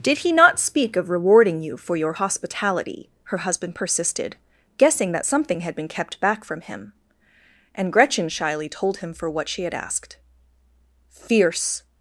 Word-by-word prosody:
'Did 290 +1 +2
he 355 - 0
not 335 +1 +8
speak 245 -8 0
of 180 -1 -2
rewarding 180 0 +5
you 155 -1 -9
for 175 - -5
your 155 -1 -2
hospitality?' 195 +1 -3 0.2
her 190 - -5
husband 180 -1 -4
persisted, 190 - -2 0.4
guessing 270 - +4
that 165 - -2
something 280 - 0
had 165 -2 -7
been 155 0 -8
kept 170 +1 -8
back 210 +3 0
from 155 +1 -9
him. 105 - -15 0.8
And 190 -2 -4
Gretchen 235 - +4
shyly 155 -1 -4
told 195 +3 -4
him 170 -3 -10
for 165 0 -7
what 155 -1 -5
she 190 - -5
had 170 -2 -5
asked. - - -6 0.9
Fierce 170 - 0
180 Hz, 165 wpm, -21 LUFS, 160-215 Hz, 0.9 s, not